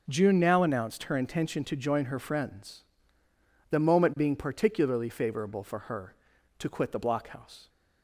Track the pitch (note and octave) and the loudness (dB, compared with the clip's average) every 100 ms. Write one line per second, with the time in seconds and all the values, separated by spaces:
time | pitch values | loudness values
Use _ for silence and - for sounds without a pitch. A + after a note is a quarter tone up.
0 | - C#3 G3 F#3+ E3+ F3+ F3 B2+ A2+ - | -4 4 6 6 6 6 4 2 -2 -8
1 | - C#3+ B2+ E3+ D#3 D#3 C3+ D3 C#3 D3 | -4 -2 -2 -2 -2 -4 -6 -4 -2 -2
2 | B2+ D#3 - D3+ B2+ F#2+ - - _ _ | -2 -6 -4 -4 -4 -10 -18 -20 _ _
3 | _ _ _ _ _ _ _ D3+ D#3 E3+ | _ _ _ _ _ _ _ 0 4 6
4 | E3+ C#3+ D3 C#3 C#3+ - A3 G#3+ C#3 A#2+ | 4 2 -2 0 -6 0 0 2 0 0
5 | A#2 - A#2 A2 G#2 G#2 - G#2+ - A2 | -4 -4 -4 -4 -6 -8 -8 -10 -8 -10
6 | F#2 _ _ _ _ _ D#3 - C3+ A2 | -10 _ _ _ _ _ -10 -4 -4 -2
7 | A#2+ A2+ - B2 - - - _ _ _ | -2 -2 -6 -20 -20 -20 -20 _ _ _